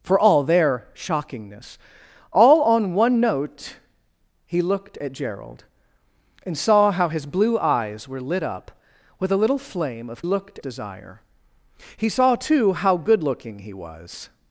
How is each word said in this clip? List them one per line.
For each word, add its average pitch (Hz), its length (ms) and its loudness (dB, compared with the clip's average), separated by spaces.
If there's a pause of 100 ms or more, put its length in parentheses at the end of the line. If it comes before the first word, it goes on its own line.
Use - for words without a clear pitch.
For 190 160 2
all 175 240 4
their 147 500 2
shockingness, 110 840 -8 (540)
all 277 320 8
on 226 300 2
one 233 260 2
note." 156 580 -2 (680)
He 175 160 -2
looked 190 360 -4
at 139 160 -8
Gerald, 117 520 -10 (800)
and 165 120 -6
saw 208 340 4
how 175 180 0
his 156 160 -4
blue 208 320 0
eyes 117 500 -2
were 131 140 -10
lit 165 220 -4
up 98 280 -10 (480)
with 185 120 -2
a 196 60 2
little 226 200 2
flame 123 520 -6
of 117 160 -12
looked 190 360 -4
desire. 101 600 -12 (760)
He 220 120 -2
saw 254 260 2
too 240 380 2
how 180 240 2
good 175 260 2
looking 117 360 -4
he 101 140 -12
was. 85 560 -14 (220)